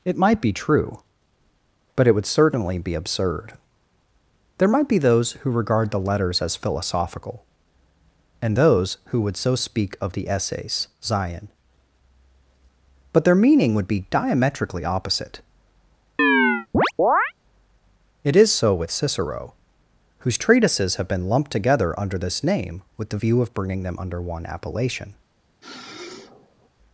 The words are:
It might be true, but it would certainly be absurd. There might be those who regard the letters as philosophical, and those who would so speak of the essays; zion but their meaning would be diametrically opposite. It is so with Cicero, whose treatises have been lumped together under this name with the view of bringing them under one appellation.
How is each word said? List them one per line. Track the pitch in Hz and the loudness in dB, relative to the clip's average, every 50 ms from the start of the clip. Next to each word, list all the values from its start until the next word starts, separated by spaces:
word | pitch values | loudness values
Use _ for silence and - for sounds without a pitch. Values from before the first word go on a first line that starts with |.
| _ | _
It | 180 165 | -4 0
might | - 180 208 233 220 | 2 2 2 2 2
be | - 110 98 | 0 -2 -2
true, | - - - 151 117 - - - - _ _ _ _ _ _ _ _ _ _ _ _ _ _ _ _ _ _ _ | -2 0 2 2 2 2 -2 -8 -14 _ _ _ _ _ _ _ _ _ _ _ _ _ _ _ _ _ _ _
but | - 131 | 2 4
it | 123 104 | 4 4
would | 104 101 | 2 0
certainly | - - - 156 156 - 127 98 87 92 | -2 2 4 4 4 4 0 -2 -2 -4
be | 87 85 92 82 | -4 -4 -4 -4
absurd. | 80 90 - - - 98 92 78 - 107 113 - - _ _ _ _ _ _ _ _ _ _ _ _ _ _ _ _ _ _ _ | -4 -4 -6 -4 -2 0 -2 -2 -4 -8 -14 -20 -20 _ _ _ _ _ _ _ _ _ _ _ _ _ _ _ _ _ _ _
There | - 180 | 2 2
might | 202 233 285 302 | 4 4 2 2
be | - 240 | 2 2
those | 180 139 123 117 117 120 - - - | 4 4 6 4 4 2 0 -6 -4
who | - 139 | -4 -2
regard | 120 117 107 - 113 110 113 104 | 0 0 0 2 2 2 2 0
the | 104 101 | -2 -2
letters | 95 98 101 101 98 87 87 - | 0 0 0 0 0 0 0 -2
as | - 85 - | -2 -4 -6
philosophical, | - - 110 76 76 - - - 87 85 85 - - - - - 113 _ _ _ _ _ _ _ _ _ _ _ _ _ _ _ _ _ _ _ _ | -4 -4 -4 -4 -4 -4 -4 -2 -2 -4 -4 -6 -12 -12 -12 -14 -14 _ _ _ _ _ _ _ _ _ _ _ _ _ _ _ _ _ _ _ _
and | - 113 104 | -2 0 2
those | 110 147 165 123 90 92 98 - _ _ | 4 6 6 6 4 2 -2 -6 _ _
who | - - 120 | -4 -2 -2
would | 104 101 92 | 0 -2 -4
so | - - 127 131 | -2 -2 -2 -2
speak | 123 - - _ 110 104 92 - _ | -2 -4 -4 _ -4 -4 -4 -4 _
of | 104 92 - | -8 -6 -6
the | 101 92 | -6 -4
essays; | 90 98 95 - - - 95 92 - - - - _ _ _ | -4 -4 -4 -2 -6 -8 -8 -8 -8 -8 -8 -8 _ _ _
zion | - - 113 98 92 87 87 82 104 101 _ _ _ _ _ _ _ _ _ _ _ _ _ _ _ _ _ _ _ _ _ _ _ _ _ _ _ _ _ _ _ _ | -4 -2 -2 -2 -2 -4 -8 -12 -14 -18 _ _ _ _ _ _ _ _ _ _ _ _ _ _ _ _ _ _ _ _ _ _ _ _ _ _ _ _ _ _ _ _
but | - 160 160 | 0 4 4
their | 180 175 | 6 6
meaning | 190 220 269 311 277 170 117 107 | 6 6 6 6 6 6 4 2
would | 107 95 | 2 0
be | - 110 98 92 - | 0 -2 -2 -2 0
diametrically | - 139 - 170 156 127 127 147 - - 107 - - 87 78 | -2 0 0 2 2 2 2 0 0 -2 -6 -6 -6 -6 -4
opposite. | 85 90 95 - - - - - - - - _ _ _ _ _ _ _ _ _ _ _ _ _ _ _ - - 139 - 262 - 120 - - - _ - - - - - - - 226 285 370 494 605 - _ _ _ _ _ _ _ _ _ _ _ _ _ _ _ _ _ - | -2 -2 -2 -2 -4 -6 -6 -6 -10 -14 -20 _ _ _ _ _ _ _ _ _ _ _ _ _ _ _ 0 2 4 4 4 4 2 0 -2 -6 _ -2 -2 -2 0 0 0 2 2 4 2 0 -2 -6 _ _ _ _ _ _ _ _ _ _ _ _ _ _ _ _ _ -2
It | 143 143 | 4 6
is | 190 220 208 | 6 6 6
so | - - - 107 95 | 4 2 2 2 2
with | 82 82 - | 2 -2 -6
Cicero, | - - 147 139 - - 87 76 62 - 64 - _ _ _ _ _ _ _ _ _ _ _ _ _ _ | -4 -4 -4 -4 -2 -4 -4 -4 -6 -8 -12 -14 _ _ _ _ _ _ _ _ _ _ _ _ _ _
whose | - 127 117 | -4 -4 -4
treatises | - - - 240 254 220 175 - - 98 90 - | -2 4 4 4 4 4 2 0 -2 -2 -2 -2
have | - 95 | -6 -4
been | - 101 92 90 | -4 -4 -4 -2
lumped | 95 113 139 147 - | 0 0 0 0 -2
together | - 113 98 120 143 135 98 85 - - | -4 -2 2 2 2 2 0 -2 -2 -4
under | 104 95 98 | -4 -4 -4
this | 90 90 92 - - - | -4 -4 -4 -6 -4 -2
name | 165 208 160 101 85 82 98 - _ _ | -2 -2 -2 -4 -8 -10 -14 -16 _ _
with | - 110 - | -12 -8 -6
the | - | -6
view | 104 113 113 117 123 | -2 0 2 2 2
of | 123 113 _ | 0 -2 _
bringing | 107 95 95 95 95 92 | -6 -4 -4 -4 -4 -4
them | 92 87 | -6 -8
under | - 95 92 85 87 | -8 -8 -8 -6 -6
one | 87 87 82 82 85 | -6 -8 -8 -8 -8
appellation. | 85 82 87 - 78 78 101 127 127 - - - 101 101 _ _ _ _ _ _ _ _ _ - - - - - - - - - - - - - - - - - _ _ _ _ _ _ _ _ _ | -10 -10 -10 -10 -8 -4 -4 -4 -4 -4 -8 -12 -16 -18 _ _ _ _ _ _ _ _ _ -20 -20 -20 -18 -18 -18 -18 -16 -16 -16 -18 -18 -20 -20 -20 -20 -20 _ _ _ _ _ _ _ _ _